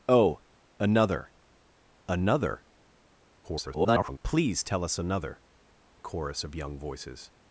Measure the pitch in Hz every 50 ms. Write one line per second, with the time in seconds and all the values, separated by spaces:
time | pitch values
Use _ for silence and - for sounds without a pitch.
0 | _ - 127 120 107 87 71 - _ _ _ _ _ _ _ _ 104 101 107 113
1 | 110 98 87 64 - - _ _ _ _ _ _ _ _ _ _ _ _ _ _
2 | _ - 90 90 92 101 123 151 117 73 - - _ _ _ _ _ _ _ _
3 | _ _ _ _ _ _ _ _ _ - - - - 65 67 - - - 117 -
4 | - - - - - - - 160 170 123 85 - - - 104 95 87 85 - -
5 | 87 87 95 98 78 64 - - _ _ _ _ _ _ _ _ _ _ _ _
6 | - - - 85 76 71 71 - - 76 69 78 73 71 73 69 71 73 67 62
7 | - 65 62 - - - _ _ _ _